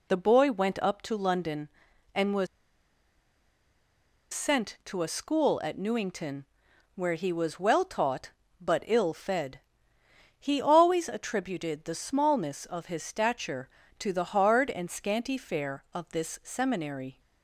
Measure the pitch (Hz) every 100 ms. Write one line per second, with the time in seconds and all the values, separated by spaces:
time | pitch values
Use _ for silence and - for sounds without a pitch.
0 | _ 190 208 247 285 196 190 - 196 202
1 | - 220 190 180 165 151 151 _ _ _
2 | _ 196 196 202 185 _ _ _ _ _
3 | _ _ _ _ _ _ _ _ _ _
4 | _ _ _ - - 277 202 - - 190
5 | 160 - - 311 269 165 151 - 196 233
6 | 190 - 156 139 143 _ _ _ _ -
7 | 180 160 185 170 165 - 196 311 370 -
8 | 147 131 - _ _ _ 175 160 - 233
9 | 180 156 - 185 135 - _ _ _ _
10 | _ _ _ _ - 285 - 311 349 359
11 | - 214 - 214 180 175 165 151 160 165
12 | - 269 294 277 151 139 - 175 160 165
13 | - - 220 240 - 131 131 _ _ _
14 | 214 180 175 208 196 233 269 180 175 -
15 | 202 220 233 262 - 160 143 139 _ 180
16 | 165 165 160 - - - 262 208 151 139
17 | 131 - _ _